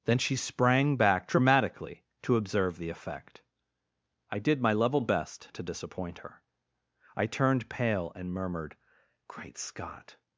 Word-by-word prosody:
Then 115 - +4
she 135 +2 0
sprang 130 +3 +3
back 100 -5 +4
dramatically, 130 +1 +3 0.2
to 125 - +3
observe 95 -5 0
the 85 -1 -6
effect. 85 - -12 0.9
I - - -4
did 135 +7 +1
my 110 -2 +4
level 120 +7 +2
best 120 - -3
to - - -9
disappoint 90 -1 -8
her. - - -16 0.7
I 105 - 0
turned 130 0 +1
pale 105 -9 -1
and 90 0 -8
murmured: 90 -5 -6 0.5
'Great - - -15
Scott!' - - -10
110 Hz, 140 wpm, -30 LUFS, 90-125 Hz, 0.9 s, Then